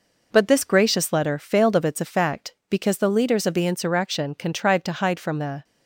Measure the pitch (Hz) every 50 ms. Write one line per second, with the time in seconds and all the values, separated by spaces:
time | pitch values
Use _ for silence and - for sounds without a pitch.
0 | _ _ _ _ _ _ - 214 208 - 277 269 - - 196 190 214 220 - 180
1 | - - - 156 151 147 147 147 - - - 202 220 226 202 175 160 156 147 -
2 | 165 - - 196 180 156 139 - _ - _ _ _ _ 202 190 - 208 190 -
3 | 214 196 202 220 247 240 233 208 - 185 165 175 175 180 180 - - 170 175 175
4 | 190 - - - 147 143 147 - - 170 160 - - 202 190 180 _ - 165 -
5 | 196 185 180 175 - 170 156 151 147 143 139 143 - _ _ _ _